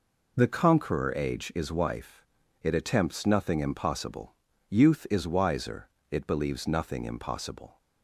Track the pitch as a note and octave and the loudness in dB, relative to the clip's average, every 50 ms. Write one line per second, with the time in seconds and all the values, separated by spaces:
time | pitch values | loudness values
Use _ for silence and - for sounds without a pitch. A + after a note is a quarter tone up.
0 | _ _ _ _ _ _ _ B2 B2 A#2+ - - - E3+ E3 D3+ - - F#2 C#2 | _ _ _ _ _ _ _ 2 2 2 4 4 4 6 6 6 2 0 -2 0
1 | C2 C2+ B1+ D2 C#2+ B1+ B1 A1 - - - F2 D#2 C#2 E2 E2 E2+ E2 A#1 A1 | 0 -2 -2 -2 -2 -2 -4 -4 -8 -6 -6 -6 -4 -2 0 0 0 0 -2 -6
2 | - - - - _ _ _ _ _ _ _ _ - E2 D#2 D#2+ - - - A2+ | -10 -16 -20 -20 _ _ _ _ _ _ _ _ -2 0 0 0 0 2 2 2
3 | F2+ D#2+ - - - G#2 G#2 G2+ - - E2+ D#2 C#2+ C#2 C#2 - - E2 C#2 - | 2 2 -2 -2 2 2 2 2 2 0 -2 0 0 -2 -4 -2 -2 -4 -4 -4
4 | - A1 - A1+ G#1+ - _ _ _ _ _ _ _ _ F#2+ G#2+ C#3 D#3+ D#3 - | -8 -10 -10 -12 -14 -14 _ _ _ _ _ _ _ _ 4 6 6 6 6 2
5 | - - G#2 F#2+ D#2+ F2 D#2+ F#2 F#2+ F2+ D2 B1 - A1+ A1 - - _ _ _ | -2 -2 -2 -2 -2 0 0 2 2 2 0 -2 -4 -8 -12 -12 -14 _ _ _
6 | _ _ D2+ D#2 - - E2 D2 D2 C#2+ C#2 C2 - D#2+ D#2 E2 D#2+ - C#2 B1 | _ _ -6 -4 -2 -2 -2 0 0 -2 -4 -4 -2 -2 -2 -2 -2 -4 -6 -6
7 | A#1 A1+ A#1 A#1 - - A#1+ A#1+ - - A1 - - A#1 _ _ _ _ _ _ | -6 -8 -8 -8 -6 -8 -8 -6 -8 -12 -12 -14 -16 -20 _ _ _ _ _ _